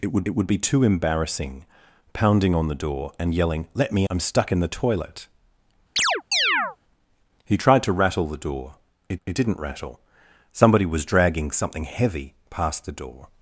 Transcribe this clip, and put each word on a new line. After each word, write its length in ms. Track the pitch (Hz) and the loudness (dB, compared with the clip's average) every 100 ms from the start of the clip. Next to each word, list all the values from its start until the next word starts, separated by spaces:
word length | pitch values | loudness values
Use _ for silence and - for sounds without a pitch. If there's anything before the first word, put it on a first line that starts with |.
It 100 | 101 | -2
would 140 | 98 | -2
it 100 | 92 | -2
would 140 | 101 95 | -2 0
be 100 | 101 | 0
too 260 | - 139 | 2 4
embarrassing, 800 | 123 92 80 80 80 - 69 67 - _ _ _ _ | 4 4 2 0 -2 -4 -8 -10 -20 _ _ _ _
pounding 420 | - 110 104 95 | 0 4 4 4
on 140 | 85 78 | 2 0
the 120 | 71 | -2
door 300 | 78 69 69 - | -4 -6 -8 -4
and 160 | 85 | -2
yelling, 320 | 82 85 78 80 | 0 0 0 -4
"Let 180 | - 135 | -4 -2
me! 160 | 101 95 | 0 0
I'm 120 | 90 | -2
stuck 280 | - 127 - | 0 -2 0
in 100 | 92 | 0
the 80 | 85 | 0
toilet..." 580 | - 123 98 76 - - _ _ _ _ _ _ - - 403 _ - - - - - _ _ _ _ _ _ _ | -2 -2 -2 -4 -14 -20 _ _ _ _ _ _ -2 -2 -2 _ -2 0 0 -2 -8 _ _ _ _ _ _ _
He 100 | 104 | 2
tried 280 | - 135 | 4 4
to 80 | 117 | 2
rattle 360 | 92 95 - 78 | 0 0 0 -4
the 180 | 73 76 | -6 -6
door. 320 | 67 65 - _ _ _ | -8 -10 -18 _ _ _
It 120 | 90 | -10
it 120 | - 90 | -6 -2
didn't 240 | 117 - | -2 -2
rattle. 400 | 73 - 69 60 _ _ _ _ _ | -6 -8 -12 -14 _ _ _ _ _
Somebody 340 | - 117 107 90 | 4 6 6 4
was 200 | 80 76 | 0 2
dragging 460 | 95 87 80 76 | 4 4 2 -4
something 320 | - 98 78 | -6 -6 -6
heavy 500 | 76 - 120 82 67 _ _ | -10 -2 -2 -2 -12 _ _
past 360 | - 80 - - | -4 -4 -4 -12
the 60 | |
door. 360 | 71 67 62 69 _ | -12 -14 -14 -20 _